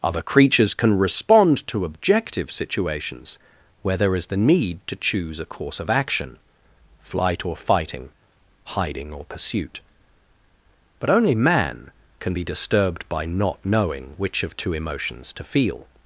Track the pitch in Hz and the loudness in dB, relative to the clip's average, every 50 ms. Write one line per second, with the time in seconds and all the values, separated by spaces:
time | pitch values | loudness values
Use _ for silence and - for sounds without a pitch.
0 | - 82 85 87 - - - 139 139 135 - - 113 98 - - 120 113 104 95 | -2 -2 -2 -2 -6 4 6 6 8 8 6 4 4 2 2 2 2 4 4 4
1 | 98 92 - - - - 220 220 196 170 143 - - - - 107 90 80 78 - | 2 2 0 -4 4 6 6 8 8 6 4 2 0 -6 -4 -4 -4 -4 -6 -4
2 | - 185 202 226 226 - - - 80 - - - - - - 107 92 82 76 78 | 0 2 2 2 0 -2 -6 -6 -6 -4 -6 -6 -6 -4 -2 -2 -2 -2 -4 -6
3 | - - - 62 62 - - _ _ _ _ _ _ _ _ _ - 98 95 92 | -6 -10 -12 -10 -10 -12 -12 _ _ _ _ _ _ _ _ _ -2 -2 2 2
4 | 101 98 95 90 85 - 98 98 107 131 175 185 120 90 85 85 _ - - - | 2 2 2 0 -2 -2 0 2 4 6 6 4 4 0 -4 -6 _ -10 -8 -4
5 | - - - 98 87 80 78 80 80 _ - - - 73 - - 85 - 110 135 | -4 -2 -2 -2 -4 -4 -6 -8 -10 _ -8 -8 -8 -8 -6 -6 -2 0 0 0
6 | 135 - - - 71 65 - _ _ _ _ _ _ _ _ _ _ _ - _ | 0 0 -4 -4 -4 -8 -12 _ _ _ _ _ _ _ _ _ _ _ -20 _
7 | _ - - 92 92 92 87 - - 90 80 - - - 104 87 80 - - 67 | _ -6 -2 0 0 0 0 -2 -4 -6 -6 -6 0 2 2 2 2 -4 -8 -10
8 | 64 67 _ _ _ _ _ _ _ _ _ _ _ - - 101 90 78 - 67 | -12 -16 _ _ _ _ _ _ _ _ _ _ _ -8 -4 -4 -4 -4 -6 -8
9 | 71 76 76 71 - _ - 80 - - - 104 80 - - - _ _ _ _ | -10 -10 -12 -12 -12 _ -12 -8 -8 -4 -4 -4 -6 -6 -12 -18 _ _ _ _
10 | _ _ _ _ _ _ _ _ _ _ _ _ _ _ _ _ _ _ _ _ | _ _ _ _ _ _ _ _ _ _ _ _ _ _ _ _ _ _ _ _
11 | - 139 175 226 233 185 123 110 120 160 196 135 90 69 58 58 65 69 _ _ | 0 2 2 4 4 2 2 4 4 4 4 4 0 0 -4 -10 -16 -20 _ _
12 | _ _ _ _ - 95 90 87 87 85 78 - - - - 104 98 92 87 - | _ _ _ _ -6 -4 -4 -4 -4 -4 -6 -6 -2 2 2 2 4 2 -2 -6
13 | - _ 85 78 78 82 87 95 104 92 - _ - 98 107 110 101 82 71 67 | -8 _ -6 -4 -4 -4 -2 0 0 -2 -2 _ -2 0 2 2 2 0 -4 -8
14 | 65 67 73 90 98 95 - - - 82 - - - 95 85 78 80 78 73 71 | -10 -14 -8 -6 -6 -4 -2 -4 -6 -6 -8 -6 -4 -4 -4 -4 -4 -6 -6 -6
15 | - - 60 64 - - - - - - - 143 131 95 64 62 - _ _ _ | -6 -8 -10 -10 -14 -14 -12 -12 -14 -2 0 2 2 2 -2 -6 -14 _ _ _
16 | _ | _